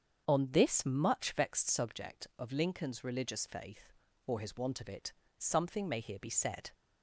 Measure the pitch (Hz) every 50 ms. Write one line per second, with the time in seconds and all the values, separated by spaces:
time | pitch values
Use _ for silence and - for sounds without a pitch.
0 | _ _ _ _ _ - 147 139 139 127 131 160 247 - - - - 139 131 135
1 | 156 202 254 - - - - - 143 - - - - - - - 123 113 - -
2 | - - - _ - - _ - 127 113 135 143 165 180 180 - 160 135 120 -
3 | - 127 123 127 131 - 110 - - - - 98 - 95 104 - - - - _
4 | _ _ _ _ _ - 123 107 110 101 - 117 123 131 127 - - - 98 -
5 | _ - - _ _ _ _ _ - - - 156 170 170 - 208 202 180 127 113
6 | - - 101 98 - 113 - - - 127 92 - - - - _ _ _ _ _